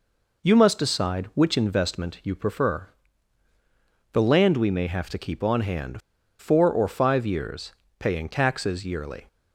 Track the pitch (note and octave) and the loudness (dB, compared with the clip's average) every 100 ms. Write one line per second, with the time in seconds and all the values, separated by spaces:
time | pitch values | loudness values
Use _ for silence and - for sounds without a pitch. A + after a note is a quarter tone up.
0 | _ _ _ _ E3+ A3+ G#3+ - C#3+ - | _ _ _ _ 4 8 6 4 -4 -2
1 | F#2+ F#2 F#2+ - D#3+ - G#2+ G2 F2 - | -2 -2 -4 0 2 2 0 0 -2 -4
2 | F2 - G2 F2+ G#2+ - B2+ D#2 F#2 _ | -8 -8 -8 -4 -4 -2 -2 -2 -10 _
3 | _ _ _ _ _ _ _ _ _ _ | _ _ _ _ _ _ _ _ _ _
4 | _ A#2 A2+ D#3 G3 C#3 A2 F2+ F2 F#2 | _ 0 4 4 4 2 0 0 -2 -4
5 | - F#2+ - D#2 G#2 A#2 G2+ E2+ C2+ C2 | -6 -8 -8 -4 -2 -2 -2 -6 -8 -12
6 | _ _ _ _ - D#3 E3+ - G2 - | _ _ _ _ 0 2 4 2 -2 0
7 | C3 C3+ A#2 E2+ A#1+ - - _ _ _ | 0 0 -2 -4 -6 -12 -16 _ _ _
8 | A2+ E2 D#2+ - C3 - G2+ F2+ F#2 F2 | -4 -4 -6 -2 -2 -2 -6 -6 -6 -8
9 | D2 A#1+ - _ _ | -8 -14 -16 _ _